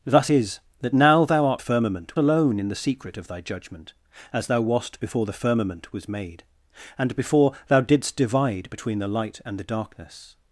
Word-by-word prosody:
Thus 150 +3 +4
is 120 -10 +2 0.2
that 125 +1 -1
now 150 +4 +7
thou 150 -3 +3
art 130 - 0
firmament 110 - -2
alone 150 -7 +3
in 100 0 -3
the 100 - -5
secret 135 +5 -5
of - - -12
thy - - -11
judgment - - -12 0.4
as - - -3
thou 120 -1 +1
wast 120 +2 -2
before 115 -4 -3
the 100 - -7
firmament 110 -7 -2
was - - -10
made, 100 -5 -9 0.6
and 130 -1 -2
before 140 +1 +3 0.2
thou 135 -2 +6
didst 145 0 +2
divide 130 -7 0
between 110 -3 -6
the 100 0 -4
light 110 0 -5
and 100 -1 -8
the 100 - -10
darkness. 110 -2 -10
120 Hz, 190 wpm, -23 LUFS, 105-140 Hz, 0.6 s, now